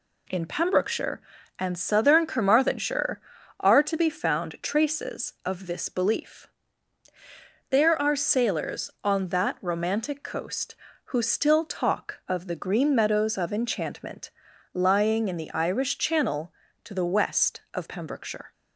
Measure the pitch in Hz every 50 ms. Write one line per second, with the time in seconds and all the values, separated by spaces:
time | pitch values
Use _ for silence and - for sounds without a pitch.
0 | _ _ _ _ _ _ - 170 165 165 - - 330 370 370 277 - - - -
1 | - - - - _ - - - - _ _ - 185 185 180 - - - 214 208
2 | 220 285 302 330 339 320 - 247 202 196 208 247 254 - - - - - - -
3 | - - - - _ - - - - - - _ - 190 220 269 294 - 330 302
4 | 330 320 - - - 160 151 156 170 160 - - - - - 302 311 294 - -
5 | - - - - - - _ _ _ - 190 175 190 175 170 165 - - _ 185
6 | 185 196 226 - - - - - - _ _ _ _ _ _ _ _ _ _ _
7 | _ - _ - - - - - - - _ _ _ _ - 269 302 330 330 -
8 | 285 294 294 285 - - - 262 247 220 170 156 147 - 208 - - - _ _
9 | - 202 196 196 190 175 180 180 190 247 - - - 175 170 170 175 180 196 220
10 | 220 - 285 285 - - - 151 - 156 - - - - - _ - - - _
11 | _ - - 240 226 - - - - 294 302 311 320 _ - - - 214 - -
12 | _ - - - _ - 185 175 180 190 170 147 - 185 196 233 277 302 277 240
13 | 214 214 214 208 214 220 - 202 180 175 202 214 240 240 - - 165 160 156 -
14 | - - - - - - _ _ _ - - _ _ _ _ 180 180 185 196 202
15 | 208 220 220 226 226 202 180 165 160 - - 160 165 175 190 240 269 262 - -
16 | - - 330 320 262 170 135 147 165 - _ _ _ _ _ _ _ - 190 180
17 | 175 175 180 208 175 - - - - - _ - _ _ - 180 160 - - 180
18 | 165 147 - - - - - - - - _ _ _ _ _